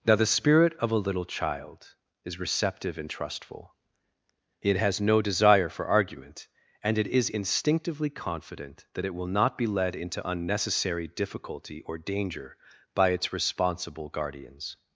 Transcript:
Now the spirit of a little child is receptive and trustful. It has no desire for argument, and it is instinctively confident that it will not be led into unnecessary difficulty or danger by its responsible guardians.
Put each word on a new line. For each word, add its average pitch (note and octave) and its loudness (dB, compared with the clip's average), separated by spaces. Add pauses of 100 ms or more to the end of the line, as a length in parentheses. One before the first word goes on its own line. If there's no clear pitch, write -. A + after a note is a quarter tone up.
Now A2 6
the G#2+ 4
spirit D#3+ 4
of A2+ 0
a A2+ 2
little F#2 0
child D2+ -6 (320)
is F2 -8
receptive F#2 -2
and D#2 -8
trustful. - -10 (840)
It G2+ 2
has G2+ 2
no G#2+ 4
desire G2+ 6
for - -6
argument, E2 0 (360)
and G#2+ 0
it G#2+ 0
is A#2+ 2
instinctively D3+ -2
confident D#2+ -8 (100)
that F2+ -2
it F#2+ -4
will F2+ -4
not G#2 2
be A#2 2
led F#2+ 0
into F2 -6
unnecessary F2 -2
difficulty - -8
or E2 -6
danger E2+ -4 (380)
by F#2+ 4
its F2+ -2
responsible E2+ -2
guardians. C#2+ -8 (200)